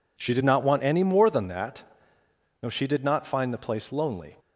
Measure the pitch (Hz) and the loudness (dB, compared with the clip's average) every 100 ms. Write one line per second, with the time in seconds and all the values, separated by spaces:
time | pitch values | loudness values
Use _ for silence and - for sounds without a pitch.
0 | _ _ - 120 135 135 139 139 135 165 | _ _ -2 2 4 4 4 2 2 2
1 | 190 190 220 147 92 90 113 - - _ | 2 4 4 2 -4 -6 -6 -8 -20 _
2 | _ _ _ _ _ _ 120 - 135 143 | _ _ _ _ _ _ -8 -4 -2 0
3 | 139 147 - 135 127 120 - 107 - 139 | 0 -2 -2 -2 -2 -4 -6 -6 -4 -4
4 | 156 95 76 - _ | -4 -6 -12 -20 _